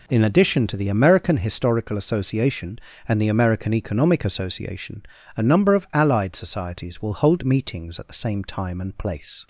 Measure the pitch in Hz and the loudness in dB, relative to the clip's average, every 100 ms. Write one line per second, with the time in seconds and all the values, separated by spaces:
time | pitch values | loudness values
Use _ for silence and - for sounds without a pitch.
0 | _ 117 110 135 196 - 110 101 101 104 | _ 2 4 4 4 2 0 -2 -2 4
1 | 143 185 - 143 104 - 127 117 - 104 | 4 4 2 0 -2 -2 0 0 -2 -6
2 | - 110 95 110 131 - 87 113 - - | -2 -4 -2 0 0 -2 -10 -12 -16 -16
3 | - 110 107 107 117 110 107 113 - 107 | -2 0 2 4 4 2 0 -2 0 0
4 | 160 170 101 - 95 - - 90 - - | 2 2 0 -2 -4 -6 -8 -10 -12 -14
5 | - - - - 113 170 202 196 - 147 | -16 -20 -12 -2 2 4 4 2 2 0
6 | 151 117 95 - - 104 90 90 90 - | 4 2 0 -6 -6 -6 -6 -8 -10 -8
7 | 107 104 151 175 131 135 - 87 82 82 | -6 2 2 2 2 0 -2 -10 -10 -12
8 | - - 117 101 95 - 92 90 95 - | -6 -4 -2 -4 -6 -6 -6 -4 -6 -4
9 | 101 80 - - | -6 -6 -10 -12